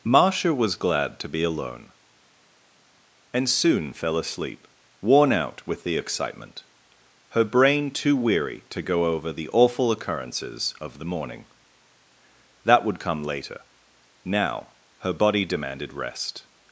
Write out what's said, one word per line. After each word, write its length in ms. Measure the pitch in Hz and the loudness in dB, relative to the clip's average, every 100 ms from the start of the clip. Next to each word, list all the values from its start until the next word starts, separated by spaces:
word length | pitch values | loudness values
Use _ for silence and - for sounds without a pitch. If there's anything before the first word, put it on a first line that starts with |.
Marcia 480 | 113 139 185 185 175 | 6 6 6 2 0
was 220 | 139 110 | 2 0
glad 440 | 90 92 76 67 - | 2 0 2 0 -6
to 100 | 80 | -6
be 140 | 80 | 0
alone, 480 | 82 78 65 60 57 _ _ _ _ _ _ _ _ _ _ _ _ _ _ | 0 -2 -6 -10 -18 _ _ _ _ _ _ _ _ _ _ _ _ _ _
and 160 | 123 127 | -2 0
soon 460 | - 170 117 73 | 2 2 2 0
fell 240 | - 82 82 | -4 0 0
asleep, 500 | 80 - 73 52 _ _ _ _ | -2 -6 -8 -8 _ _ _ _
worn 320 | 104 139 147 | 4 6 6
out 340 | 98 65 - - | 2 -2 -8 -6
with 180 | 82 | -4
the 120 | 87 78 | -2 -2
excitement, 680 | - - 58 53 53 - _ _ _ _ _ _ _ | -4 -6 -6 -8 -18 -20 _ _ _ _ _ _ _
her 160 | 113 | 0
brain 460 | 110 123 135 147 143 | 2 4 4 4 -2
too 240 | - 143 | -2 0
weary 500 | 139 117 87 69 60 _ | 2 2 2 0 -8 _
to 140 | - | -8
go 240 | 82 87 85 | -2 0 2
over 260 | 80 80 | 0 -4
the 160 | 80 76 | -8 -2
awful 360 | 113 120 123 123 | 4 4 4 -2
occurrences 840 | 110 - 78 64 - 62 57 - - | -2 -4 -6 -6 -10 -10 -8 -10 -8
of 160 | 76 69 | -14 -10
the 60 | |
morning. 420 | 80 87 67 58 - _ _ _ _ _ _ _ _ _ _ _ | -6 -6 -6 -12 -18 _ _ _ _ _ _ _ _ _ _ _
That 200 | 107 120 | 4 4
would 140 | 107 90 | 4 -4
come 240 | 92 78 | -4 -4
later. 380 | 73 71 - - - _ _ _ _ _ | -4 -6 -10 -16 -18 _ _ _ _ _
Now 520 | 92 104 85 55 - _ _ _ | -4 -2 -2 -6 -12 _ _ _
her 160 | 95 | -6
body 320 | 82 104 101 90 | 2 2 2 0
demanded 480 | 85 69 67 69 | -4 -4 -8 -10
rest. 500 | 67 62 - - - _ _ _ | -8 -8 -8 -12 -12 _ _ _